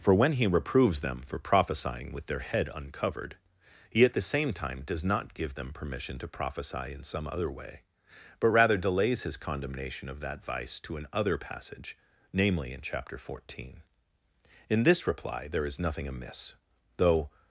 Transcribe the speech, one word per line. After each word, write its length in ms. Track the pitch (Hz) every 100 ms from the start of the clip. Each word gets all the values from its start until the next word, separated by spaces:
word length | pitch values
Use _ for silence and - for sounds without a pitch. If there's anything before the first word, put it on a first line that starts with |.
For 140 | -
when 180 | 95 143
he 140 | 139 107
reproves 540 | 85 - 131 123 76
them 200 | 73 62
for 160 | 64 -
prophesying 720 | - 98 - 76 - 60 71
with 140 | 71
their 140 | - 67
head 320 | - 113 87
uncovered, 640 | 78 71 - 101 - - - _ _ _ - _
he 160 | 110
at 100 | 123
the 80 | -
same 300 | 101 143 151
time 300 | 87 69 65
does 220 | 69 82
not 320 | 92 107 -
give 180 | - 76
them 180 | 67 65
permission 460 | 73 73 64 - 65
to 100 | 82
prophesy 640 | - 67 73 69 65 65
in 120 | 69
some 240 | 71 80 76
other 240 | 85 80
way, 320 | 67 53 - _ _ _ - - _
but 100 | 113
rather 280 | 110 113 101
delays 440 | 95 92 110 123
his 160 | 80 73
condemnation 720 | - 71 67 65 65 - 69
of 100 | 71
that 240 | 69 73
vice 360 | - 62 60 -
to 180 | - 78
an 80 | 73
other 240 | 104 101 78
passage, 640 | - - - - - - _ _ _
namely 400 | 92 101 87 64
in 80 | 67
chapter 380 | - 64 - -
fourteen. 640 | - 67 - - 62 - _ _ _ _ _ _ _ - _
In 120 | 110
this 240 | 131 175
reply 420 | - - - 60 64
there 200 | 82 73
is 120 | 71
nothing 280 | 87 78 71
amiss, 480 | 64 - - - - _ _ _ -
though 320 | 90 80 76 _ _